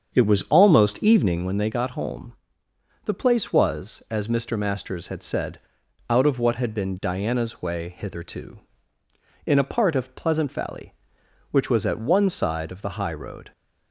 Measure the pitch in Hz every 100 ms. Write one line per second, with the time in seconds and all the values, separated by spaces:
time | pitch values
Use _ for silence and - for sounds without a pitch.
0 | _ - 104 101 - 156 202 135 104 -
1 | 208 226 107 85 90 101 107 120 127 151
2 | 147 - 120 - _ _ _ _ _ _
3 | - 196 254 240 - 160 95 76 95 -
4 | _ 110 104 117 - 107 104 98 - 87
5 | - 92 - 101 80 82 _ _ _ _
6 | - 120 147 123 120 117 120 107 95 95
7 | 95 92 104 123 117 - 87 87 85 -
8 | 101 85 82 - 57 - _ _ _ _
9 | _ _ _ _ - 139 135 - 202 139
10 | - - 160 156 147 - 50 50 - _
11 | _ _ _ _ _ 143 - 117 98 90
12 | 113 190 196 - 85 80 80 92 101 92
13 | 92 78 60 52 - _ _ _ _